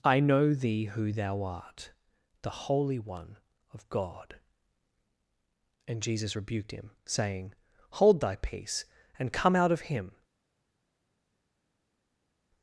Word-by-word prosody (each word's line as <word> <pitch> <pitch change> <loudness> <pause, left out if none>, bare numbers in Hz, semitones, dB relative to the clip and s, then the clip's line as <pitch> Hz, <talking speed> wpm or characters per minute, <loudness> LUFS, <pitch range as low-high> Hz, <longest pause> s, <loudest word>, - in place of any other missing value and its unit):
I 130 - +7
know 145 +1 +6
thee 110 -5 -1
who 105 0 -3
thou 100 -2 -3
art, 90 -2 -10 0.5
the - - -5
Holy 140 -1 -1
One 100 -2 -11 0.3
of - - -18
God. - - -6 1.5
And 115 -2 -5
Jesus 110 -2 -2
rebuked 105 0 -6
him, 105 +1 -12
saying, 100 -2 -3 0.4
Hold 200 -4 +7
thy 95 -8 -1
peace, - - -5 0.3
and 130 -2 -4
come 185 0 +5
out 175 -1 +5
of 165 - +1
him. 100 - -6
110 Hz, 115 wpm, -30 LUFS, 100-140 Hz, 1.5 s, I